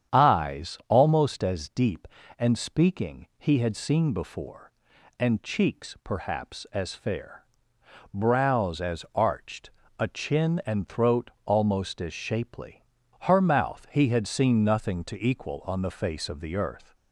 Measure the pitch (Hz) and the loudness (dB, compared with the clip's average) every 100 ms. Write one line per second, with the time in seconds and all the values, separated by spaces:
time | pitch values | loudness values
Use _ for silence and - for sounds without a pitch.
0 | _ 127 147 92 73 71 87 - _ 113 | _ 6 6 4 0 -8 -12 -14 _ 6
1 | 151 156 143 - 95 90 76 - 123 82 | 6 4 2 0 -2 -2 -6 0 0 0
2 | - - - - 120 117 - - 180 - | -12 -20 -20 -2 0 0 -2 2 2 2
3 | 90 65 - _ - 143 120 104 - 156 | -10 -10 -20 _ 0 2 2 -4 -2 0
4 | 160 90 80 - 69 - - _ _ _ | 2 -2 -6 -10 -10 -14 -20 _ _ _
5 | - - 123 110 - - 196 - - - | -20 -2 0 0 -2 0 0 0 -18 -18
6 | - 98 - 73 - - - 101 92 - | -6 -6 -4 -8 -8 -16 -8 -6 -6 -6
7 | - 82 - - _ _ _ _ _ - | -6 -6 -8 -20 _ _ _ _ _ -20
8 | - 101 113 123 139 127 95 82 87 85 | -12 -2 2 4 4 2 0 -2 -4 -6
9 | - 110 107 - - - - _ _ - | -6 0 0 0 -12 -18 -20 _ _ -6
10 | 113 - - 147 160 170 - 107 92 - | -6 -4 -2 0 0 -2 -2 -4 -4 0
11 | 117 120 - _ - 107 104 98 95 - | 2 2 -2 _ 0 2 2 0 -4 -8
12 | 85 - - 113 120 - 65 - _ _ | -8 -8 -6 -6 -6 -12 -16 -18 _ _
13 | _ _ - 190 185 139 82 - - 147 | _ _ 2 4 4 2 0 -8 -4 2
14 | 135 120 101 - 131 117 107 110 - 90 | 2 2 -2 0 2 4 4 2 0 -6
15 | 82 95 113 131 - 71 - 95 92 - | -6 -4 -2 -2 -6 -8 -6 -4 -4 -4
16 | 92 78 - 78 80 92 82 - - _ | -6 -4 -8 -8 -6 -4 -4 -8 -20 _
17 | _ | _